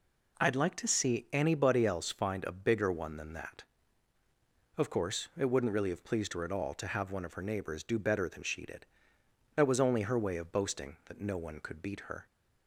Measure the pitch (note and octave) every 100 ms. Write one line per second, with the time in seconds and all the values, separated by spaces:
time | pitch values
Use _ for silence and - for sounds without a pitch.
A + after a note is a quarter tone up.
0 | _ _ _ _ D3 B2+ E3+ - A#3 -
1 | C3 A2+ - C#3 D#3 D3+ C#3 B2 A2 E2+
2 | - - G2 F#2+ F2+ F2+ G#2 A2 G2+ E2
3 | D#2+ D#2 D2+ D#2+ - - - _ _ _
4 | _ _ _ _ _ _ _ - D3+ A2
5 | F2 - - - C3+ B2+ A#2+ G#2 G2 E2+
6 | - A2+ G2+ F2 E2+ G2 C#2+ - G2+ G#2
7 | F#2+ F#2+ E2+ - F#2+ G#2+ - D#2 - A#2
8 | G2+ G#2 E2+ - - - - - - _
9 | _ _ _ _ _ - C#3+ B2+ B2+ A#2+
10 | G2+ B2 G#2 E2+ E2 G2+ G2 - C#2 D#2
11 | - - G2+ F#2 E2 D#2 - D#2+ G2 G2+
12 | - E2+ - _ _ _